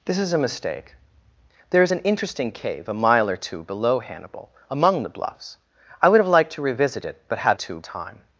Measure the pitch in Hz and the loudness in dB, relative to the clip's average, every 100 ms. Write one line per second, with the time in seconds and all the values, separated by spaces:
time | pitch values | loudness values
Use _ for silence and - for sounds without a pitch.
0 | - 185 190 165 127 - 87 - - - | -2 -2 0 0 0 -4 -8 -8 -14 -20
1 | _ _ _ _ _ _ _ 180 180 180 | _ _ _ _ _ _ _ 4 4 2
2 | 196 208 101 - 120 - 117 73 90 107 | 0 -2 -4 -4 -6 -4 -6 -6 -6 0
3 | 113 117 104 92 - 87 80 98 117 127 | 4 6 4 -2 -6 -12 -8 -2 0 0
4 | 85 85 - - - _ _ 139 170 180 | -4 -16 -14 -16 -18 _ _ 2 2 2
5 | 92 - - - - - _ _ _ - | -4 -6 -8 -8 -20 -20 _ _ _ 2
6 | 170 220 185 170 160 - 139 120 139 113 | 4 6 6 4 4 -4 -4 0 0 -2
7 | 80 - _ 110 123 101 - 82 - 92 | -10 -12 _ -2 0 0 -4 -12 -10 -10
8 | 87 104 _ | -12 -14 _